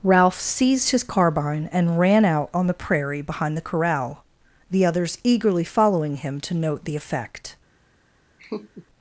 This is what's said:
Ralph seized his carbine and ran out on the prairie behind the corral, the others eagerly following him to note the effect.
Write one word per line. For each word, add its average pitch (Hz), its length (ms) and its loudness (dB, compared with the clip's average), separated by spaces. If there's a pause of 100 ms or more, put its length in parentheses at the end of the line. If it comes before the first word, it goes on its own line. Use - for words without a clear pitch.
Ralph 185 360 4
seized 262 500 0
his 247 140 0
carbine 151 680 0
and 170 280 0
ran 202 260 4
out 156 300 0
on 180 100 0
the 180 80 0
prairie 147 480 -4
behind 151 340 -4
the 160 120 -8
corral, 156 560 -2 (480)
the 185 120 2
others 170 400 0
eagerly 214 400 2
following 170 520 0
him 139 260 -8
to - 140 -8
note 160 300 -4
the 151 100 -8
effect. - 600 -10 (1500)